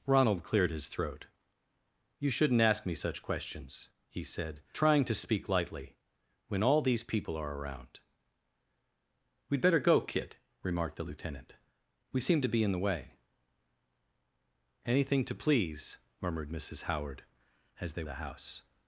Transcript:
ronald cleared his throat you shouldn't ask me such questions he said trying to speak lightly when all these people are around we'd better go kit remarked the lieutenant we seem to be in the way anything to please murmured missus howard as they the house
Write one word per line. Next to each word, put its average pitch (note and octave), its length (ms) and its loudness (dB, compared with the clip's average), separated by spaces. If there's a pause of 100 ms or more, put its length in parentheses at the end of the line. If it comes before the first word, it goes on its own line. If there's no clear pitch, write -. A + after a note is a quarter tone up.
ronald B2 360 6
cleared F#2 300 2
his D#2 160 -6
throat D2 400 -6 (880)
you C#3+ 140 -2
shouldn't B2+ 300 4
ask A2 260 4
me F2 80 -2
such - 260 -4
questions - 680 -8 (200)
he F2 140 -6
said D#2 380 -8 (120)
trying D3+ 320 4
to - 80 0
speak - 340 -2
lightly E2 500 -2 (500)
when G2+ 160 0
all C#3+ 180 4
these B2 220 0
people F#2 320 -4
are D2+ 180 -4
around C#2 460 -8 (1500)
we'd C#3 120 0
better E3+ 180 6
go D#3 220 6
kit - 360 -4 (260)
remarked E2+ 320 0
the E2+ 80 -6
lieutenant D#2 520 -8 (560)
we B2+ 80 -2
seem D#3 220 2
to A#2 140 0
be A2+ 80 4
in G#2 80 2
the F#2 140 -2
way E2 320 -4 (1700)
anything C3+ 400 2
to G#2 100 -4
please F2+ 640 -2 (220)
murmured E2 320 -4
missus D2+ 320 -6
howard D2 400 -4 (560)
as E2+ 140 -6
they E2 100 -6
the C#2+ 120 -8
house - 480 -10 (240)